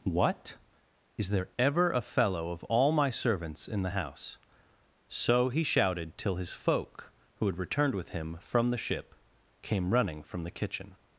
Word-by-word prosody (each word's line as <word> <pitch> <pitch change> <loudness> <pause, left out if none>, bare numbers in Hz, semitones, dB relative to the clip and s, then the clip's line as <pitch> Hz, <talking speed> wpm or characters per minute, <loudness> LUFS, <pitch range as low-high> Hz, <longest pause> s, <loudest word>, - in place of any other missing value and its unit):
What! - - +1 0.6
is 100 -3 +1
there 95 -2 -1
ever 165 +7 +4
a 125 - +1
fellow 85 -6 +1
of 85 - -8
all 130 +6 +4
my 145 -3 +4
servants 95 -11 -1
in 105 -4 -2
the 95 - -2
house?" 90 -7 -4 0.7
So 125 +1 +3
he 160 +6 +1
shouted 85 - +2
till 95 -4 -1
his 90 -1 -4
folk, - - -2 0.2
who 110 - -1
had 95 -3 0
returned 140 - +1
with 90 - -5
him 80 -1 -6
from 120 +5 +2
the 120 - 0
ship, - - -4 0.5
came 95 0 0
running 75 -12 +2
from 85 +3 -7
the 85 - -6
kitchen. - - -6
100 Hz, 170 wpm, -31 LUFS, 85-125 Hz, 0.7 s, ever